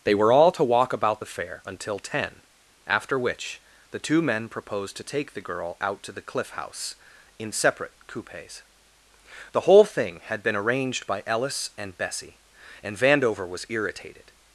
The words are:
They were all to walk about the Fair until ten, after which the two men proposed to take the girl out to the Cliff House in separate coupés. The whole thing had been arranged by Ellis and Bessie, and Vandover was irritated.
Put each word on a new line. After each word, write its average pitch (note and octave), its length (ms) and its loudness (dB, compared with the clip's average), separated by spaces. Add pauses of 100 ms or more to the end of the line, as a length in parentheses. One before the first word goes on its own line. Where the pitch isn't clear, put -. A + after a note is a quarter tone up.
They G#2 120 4
were G#2+ 160 6
all D#3 220 8
to E3 100 0
walk A#2+ 300 4
about G#2+ 280 0
the G#2 80 -12
Fair - 400 -10
until G2 320 -8
ten, - 440 -6 (440)
after A2 320 0
which - 440 -4 (280)
the A2 80 -10
two D#3 240 2
men A2+ 260 -2
proposed G2+ 480 -8
to - 80 -12
take C#3+ 280 -8
the - 80 -12
girl F2 400 -8
out G2+ 240 -4
to G#2 80 -14
the G2 100 -14
Cliff - 280 -6
House - 460 -10 (420)
in A2 140 -10
separate - 420 -2 (120)
coupés. - 560 -16 (920)
The A#2+ 100 0
whole G3 220 10
thing G2 400 -2
had A2 180 -6
been A2 140 0
arranged B2 500 -2
by G2 200 -4
Ellis B2 520 -2
and G2 180 -10
Bessie, - 440 -8 (420)
and G#2 140 -8
Vandover A2+ 520 2
was F2+ 200 -10
irritated. G2+ 640 -8 (220)